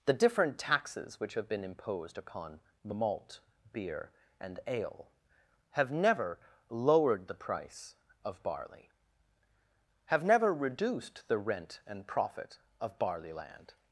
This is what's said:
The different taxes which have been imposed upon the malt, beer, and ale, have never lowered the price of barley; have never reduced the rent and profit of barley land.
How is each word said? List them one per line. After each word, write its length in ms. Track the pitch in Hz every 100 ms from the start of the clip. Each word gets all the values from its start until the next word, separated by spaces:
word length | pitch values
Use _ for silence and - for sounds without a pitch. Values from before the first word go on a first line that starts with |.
The 80 | -
different 440 | 131 233 226 160 -
taxes 600 | - 143 - - - -
which 160 | 104
have 120 | 117 104
been 160 | 107
imposed 540 | 95 90 - 95 82 -
upon 420 | - 98 80 78 _ _
the 120 | 104
malt, 480 | 104 110 95 - - _ _ -
beer, 400 | 117 92 76 78 _ _ _
and 200 | 95 92 -
ale, 440 | 123 90 - - _ _ _ _ _ _
have 200 | - 131
never 480 | 151 202 202 92 85 - _ _
lowered 580 | 117 131 160 147 101 92
the 60 |
price 640 | 92 - 92 73 - - _ _ _
of 180 | 107 90
barley; 480 | 98 71 - - - _ _ _ _ _ _ _ _ _ _ _ -
have 180 | 160
never 300 | 175 226 220
reduced 720 | 160 135 127 226 208 - - -
the 100 | 110
rent 420 | 104 95 82 - -
and 200 | 101 -
profit 540 | - - - - - _ _
of 180 | 113 -
barley 340 | 98 85 82
land. 420 | 80 76 - - _ _